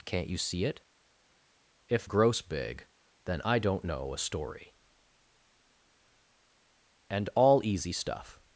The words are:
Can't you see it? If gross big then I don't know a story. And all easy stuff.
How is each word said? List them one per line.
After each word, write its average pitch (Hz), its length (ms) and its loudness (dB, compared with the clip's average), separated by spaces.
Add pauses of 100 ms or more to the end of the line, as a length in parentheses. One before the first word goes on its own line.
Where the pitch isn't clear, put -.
Can't 87 220 -4
you 87 100 -4
see 90 280 -2
it? 147 160 -6 (1080)
If 117 200 0
gross 110 320 4
big 65 460 -6 (380)
then 90 200 -2
I 117 160 2
don't 98 240 0
know 67 300 -4
a 69 40 -8
story. - 560 -8 (2250)
And 101 280 -2
all 135 280 8
easy 92 280 -2
stuff. - 500 -8 (140)